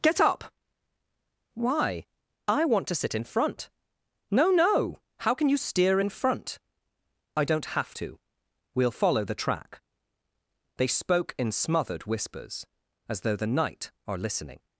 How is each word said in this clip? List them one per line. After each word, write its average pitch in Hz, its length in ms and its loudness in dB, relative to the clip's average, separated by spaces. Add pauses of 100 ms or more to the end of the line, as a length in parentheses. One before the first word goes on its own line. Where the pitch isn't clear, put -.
"Get 339 180 2
up!" - 320 2 (1000)
"Why?" 233 520 0 (420)
"I 262 180 4
want 214 220 2
to 175 80 -2
sit - 180 -2
in 113 100 -2
front." - 460 -2 (600)
"No, 302 220 4
no! 320 480 2 (180)
How 240 180 0
can 294 140 2
you 277 80 2
steer 190 420 2
in 196 120 0
front?" - 480 -2 (800)
"I 151 80 2
don't 156 320 -2
have 139 180 -4
to. 67 260 -8 (540)
We'll 123 180 4
follow 127 340 2
the 107 100 -4
track." - 460 -4 (960)
They 131 100 0
spoke - 520 -2
in 117 140 0
smothered 143 540 -2
whispers, - 600 -6 (420)
as 107 140 -6
though 107 140 0
the 107 100 -2
night 123 460 -2 (140)
are 98 120 -4
listening. 90 420 -6 (200)